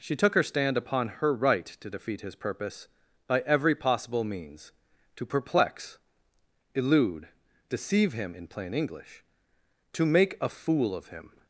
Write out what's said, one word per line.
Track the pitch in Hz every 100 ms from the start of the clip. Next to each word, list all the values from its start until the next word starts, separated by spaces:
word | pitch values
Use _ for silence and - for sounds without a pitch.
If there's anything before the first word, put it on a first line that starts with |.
She | -
took | 151 202
her | 196
stand | - 147 139 127
upon | - 131 113 -
her | 151
right | 120 135 101 - -
to | 104
defeat | 95 - 101
his | 98
purpose | - 107 98 104 - - _ _ _ _
by | 127
every | 143 147 156
possible | 147 131 120 - 120
means | 107 98 76 76 - _ _ _ _
to | - 120
perplex, | 139 - 170 127 - - - _ _ _ _ _ _ _
elude, | 135 131 156 110 80 76 _ _ _ _
deceive | 123 - 202 208
him | 113 95
in | 87 85
plain | - 90
English, | 120 156 80 - - _ _ _ _ _ _ _
to | -
make | 160 165 190 -
a | 139
fool | - - 160 113
of | 92 -
him. | 82 80 _